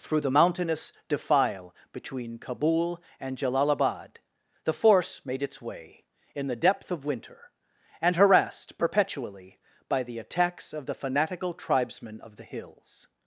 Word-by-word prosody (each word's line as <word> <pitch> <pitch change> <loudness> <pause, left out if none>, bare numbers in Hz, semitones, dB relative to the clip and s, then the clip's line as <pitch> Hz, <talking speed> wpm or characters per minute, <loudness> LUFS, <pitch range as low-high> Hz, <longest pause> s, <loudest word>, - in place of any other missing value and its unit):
Through 155 -1 0
the 140 -2 -1
mountainous 165 +2 +2 0.2
defile 135 - +1 0.2
between 120 -3 -7
Kabul 165 +7 -1 0.2
and 130 0 -6
Jalalabad 135 +2 0 0.5
the 160 - +1
force 195 -1 +4
made 130 +2 -4
its 140 - -4
way, - - -12 0.3
in 140 -1 -4
the 125 - -2
depth 185 +12 +2
of 165 -6 -4
winter, 145 -6 -7 0.5
and 175 +1 +3
harassed 195 +1 +4
perpetually 120 - -1 0.3
by 130 - +1
the 120 -2 -8
attacks 175 +9 -1
of 150 -3 -8
the - - -3
fanatical 155 +7 -2
tribesmen 120 -7 -2
of 110 -2 -17
the - - -14
hills. - - -11
145 Hz, 140 wpm, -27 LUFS, 125-170 Hz, 0.5 s, force